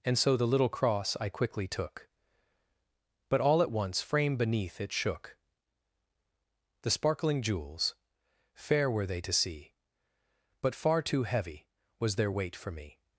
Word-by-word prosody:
And 125 -1 +1
so 135 +2 +6
the 120 -1 +2
little 135 0 +4
cross 105 -7 +1
I 105 -2 -3
quickly 110 -3 -3
took, - - -7 1.2
But 135 - +3
all 150 +5 +6
at 175 - +2
once 100 -5 -1
frame 145 -2 +1
beneath 110 -7 -1
it - - -6
shook; - - -3 1.4
The - - -3
sparkling 155 -2 +2
jewels, 80 - -1 0.6
fair 145 -2 +1
were 105 -4 -1
they 95 -2 -5
to 90 +1 -6
see, 85 -4 +1 0.9
But 130 - 0
far 160 +1 +2
too 140 -3 0
heavy 95 -10 -4 0.3
was 110 -3 0
their 105 -1 +1
weight 95 -3 -4
for 100 - -9
me. 75 -4 -14
115 Hz, 150 wpm, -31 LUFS, 95-135 Hz, 1.4 s, so